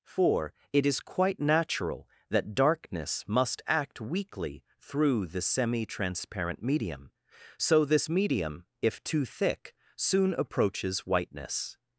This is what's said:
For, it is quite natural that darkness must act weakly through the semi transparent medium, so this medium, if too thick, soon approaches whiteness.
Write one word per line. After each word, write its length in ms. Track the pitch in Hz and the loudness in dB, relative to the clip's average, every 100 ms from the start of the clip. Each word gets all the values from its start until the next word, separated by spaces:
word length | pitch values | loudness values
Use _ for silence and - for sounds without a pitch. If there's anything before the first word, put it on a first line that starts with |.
For, 500 | _ - 175 92 76 _ _ | _ 2 4 4 -2 _ _
it 120 | 143 | 0
is 140 | 139 135 | 2 -2
quite 400 | - - 185 190 | -6 -2 -2 0
natural 680 | 147 156 165 - 85 65 - _ _ | 2 2 0 -4 -4 -6 -12 _ _
that 260 | 104 104 | -2 0
darkness 720 | 104 139 165 - 87 76 - - | 2 2 2 -4 -6 -4 -8 -2
must 340 | 117 127 - - | 0 0 -4 -2
act 340 | 151 139 - | -2 -2 -8
weakly 640 | 113 180 196 101 80 71 _ _ | -6 -4 -6 -6 -6 -8 _ _
through 480 | - 143 151 120 90 | -8 2 2 2 0
the 140 | 90 | -2
semi 440 | - - 117 120 | -2 0 0 0
transparent 800 | 110 - 95 90 - 101 85 - | -4 -4 -4 -4 -8 -4 -4 -2
medium, 480 | 117 147 98 69 69 _ _ - - - | -2 0 -2 -6 -12 _ _ -20 -20 -6
so 280 | - 156 | 2 4
this 240 | 143 151 - | 6 2 2
medium, 560 | 170 202 120 78 76 _ _ | 0 2 0 -2 -6 _ _
if 200 | 113 - | -2 -2
too 220 | - 156 131 | -2 -2 -2
thick, 480 | - 190 - - _ _ - | -2 -2 -2 -10 _ _ -6
soon 380 | - 190 190 | 0 2 2
approaches 720 | 180 147 - 104 - 95 92 - | 0 -2 2 2 2 -4 -4 0
whiteness. 720 | 92 87 73 69 - - - _ | 0 0 -10 -8 -8 -8 -14 _